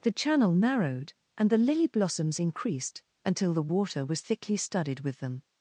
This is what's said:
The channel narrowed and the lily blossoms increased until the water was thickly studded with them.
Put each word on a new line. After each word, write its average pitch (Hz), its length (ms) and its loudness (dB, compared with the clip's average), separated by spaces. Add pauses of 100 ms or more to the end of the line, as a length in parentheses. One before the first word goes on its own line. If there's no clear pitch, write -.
The 233 80 2
channel 277 400 2
narrowed 175 600 0 (240)
and 214 140 4
the 226 80 4
lily 302 260 4
blossoms 170 560 0
increased 165 640 -4 (220)
until 185 260 0
the 160 100 0
water 160 440 -2
was 156 160 -4
thickly - 360 -4
studded 147 440 -4
with 135 220 -6
them. 127 200 -8 (200)